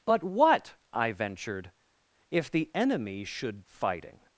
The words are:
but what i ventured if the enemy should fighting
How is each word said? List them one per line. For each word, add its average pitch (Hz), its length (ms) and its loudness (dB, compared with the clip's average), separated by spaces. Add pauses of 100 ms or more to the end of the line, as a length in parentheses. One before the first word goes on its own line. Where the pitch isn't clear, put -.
but - 180 4
what 240 520 4 (160)
i 113 200 0
ventured 98 600 -4 (580)
if 165 200 -2
the 160 240 -2
enemy 135 500 -2
should 104 420 -8
fighting - 560 -6 (160)